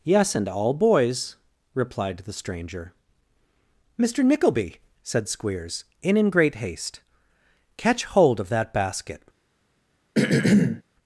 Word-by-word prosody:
'Yes, 200 +4 +3
and 100 -2 -1
all 105 +6 -1
boys,' 125 - +2 0.4
replied 110 -7 -4
the 105 - -11
stranger. 85 -2 -10 1.0
'Mister 240 +3 +1
Nickleby,' 300 +8 +2 0.3
said 115 -5 -3
Squeers, 90 -6 -5 0.2
in 190 +7 +2
in 210 -1 +4
great 160 -5 +4
haste, 80 -4 -8 0.8
'catch 240 +2 +1
hold 155 - +5
of 100 -3 -6
that 110 -1 -2
basket. 95 -1 -4
120 Hz, 110 wpm, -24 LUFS, -, 1.0 s, hold